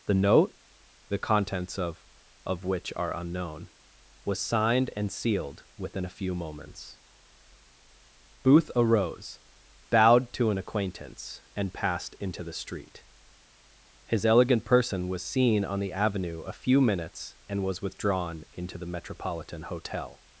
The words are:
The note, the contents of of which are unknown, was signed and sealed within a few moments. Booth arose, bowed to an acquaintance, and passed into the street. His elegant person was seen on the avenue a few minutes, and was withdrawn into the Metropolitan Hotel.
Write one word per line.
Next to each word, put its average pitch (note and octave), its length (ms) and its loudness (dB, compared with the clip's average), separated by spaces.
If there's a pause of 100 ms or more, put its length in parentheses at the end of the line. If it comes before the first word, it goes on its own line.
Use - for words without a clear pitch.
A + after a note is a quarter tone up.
The G#2 80 2
note, G2+ 400 4 (540)
the G2+ 100 -2
contents G2 580 0
of E2+ 260 -4 (400)
of F#2 220 -4
which F#2 300 -2
are E2+ 200 -4
unknown, F2 540 -6 (560)
was G2 140 -2
signed A#2+ 580 0
and G#2 140 -2
sealed E2+ 520 -4 (140)
within F#2+ 260 -6
a F2+ 140 -8
few F#2 160 -2
moments. - 640 -10 (1400)
Booth C3+ 340 6
arose, A2+ 640 2 (520)
bowed A#2+ 420 6
to A#2 160 2
an G2+ 80 2
acquaintance, - 840 -6 (120)
and G2 180 -2
passed - 460 -4
into F#2 240 -6
the E2 100 -8
street. - 500 -12 (1040)
His G#2 180 0
elegant A#2+ 400 6
person G#2 420 2
was F#2 160 -4
seen A#2 400 2
on G2 160 -2
the G2 140 -4
avenue F#2 540 -2
a F#2 60 -8
few C3 280 2
minutes, F#2 540 -2 (120)
and G2+ 160 -2
was F#2+ 200 -4
withdrawn F2+ 720 -2
into F2+ 260 -8
the F2 80 -8
Metropolitan F2 760 -8
Hotel. D#2+ 580 -10 (180)